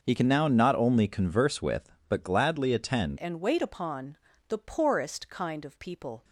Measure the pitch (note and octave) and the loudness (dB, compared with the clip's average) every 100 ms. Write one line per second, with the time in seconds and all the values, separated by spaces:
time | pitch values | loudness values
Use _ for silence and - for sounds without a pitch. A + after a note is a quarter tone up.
0 | - A#2+ B2+ C#3 D#3 A#2 B2+ C3 A#2+ B2 | -2 2 2 4 4 6 4 4 4 4
1 | G2+ - F#2 F#2+ C#3 - D2 A1 - _ | 2 2 0 2 2 0 -2 -2 -6 _
2 | _ G2+ F#2 F#2+ C#3 D#3 C3 A#2 - C3 | _ -4 0 2 2 0 0 0 0 -2
3 | D2 C#2 E3+ E3 F#3+ E4+ B3+ - E3+ C#3 | -2 -4 -8 -4 -2 0 -2 -6 -8 -8
4 | C3+ D3+ _ _ _ G#3+ - - D4+ F#3+ | -10 -16 _ _ _ -8 -6 0 2 2
5 | C#3 - - - F3 D#3 D3+ _ F#3 F3 | -2 -10 -14 -8 -6 -6 -12 _ -12 -10
6 | C#3 A2+ _ | -10 -12 _